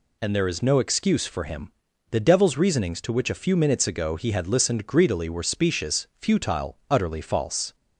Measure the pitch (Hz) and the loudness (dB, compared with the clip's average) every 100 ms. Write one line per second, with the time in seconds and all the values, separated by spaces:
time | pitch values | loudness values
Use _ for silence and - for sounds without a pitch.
0 | _ _ 107 101 95 90 123 139 113 - | _ _ -2 0 0 0 2 2 2 -2
1 | 196 160 - - 78 76 - _ _ _ | 0 0 -2 -6 -6 -8 -12 _ _ _
2 | _ 113 107 180 196 131 196 139 90 85 | _ 0 4 6 4 4 2 2 -2 -4
3 | - 120 - 95 - 185 151 120 - 87 | -4 -2 -2 -4 0 2 2 2 0 -2
4 | 80 80 120 101 87 123 - 117 98 143 | -4 -2 -2 -2 0 0 0 -2 0 2
5 | 180 90 82 85 82 - 170 - 76 - | 4 2 -2 -4 -6 -2 -2 -2 -4 -6
6 | - _ - 220 - 80 71 - _ 135 | -8 _ 0 0 0 -2 -4 -10 _ 0
7 | 87 80 - 95 69 - - _ _ | 0 -4 -2 -2 -2 -6 -8 _ _